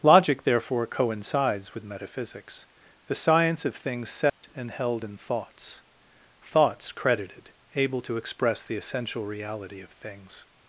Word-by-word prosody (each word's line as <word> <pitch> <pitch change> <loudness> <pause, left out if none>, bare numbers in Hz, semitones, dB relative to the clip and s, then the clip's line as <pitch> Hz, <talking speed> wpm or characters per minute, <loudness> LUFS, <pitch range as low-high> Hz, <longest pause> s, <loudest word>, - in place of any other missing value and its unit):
Logic 150 -3 +9
therefore 120 0 +2
coincides 110 -2 0
with - - -9
Metaphysics, 100 -1 -9 0.4
the - - -1
science 165 0 +5
of - - -1
things 120 -4 -5
set 145 -1 +1
and 125 -4 -8
held 120 -4 -2
in 105 -2 -10
thoughts, - - -6 0.6
thoughts - - +3
credited - - -1 0.2
able 135 -2 +1
to 115 - -5
express 115 -1 0
the 110 - -5
essential 115 -1 -2
reality 105 -2 -8
of 90 -3 -16
things. 100 -3 -13
115 Hz, 135 wpm, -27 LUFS, 105-135 Hz, 0.6 s, Logic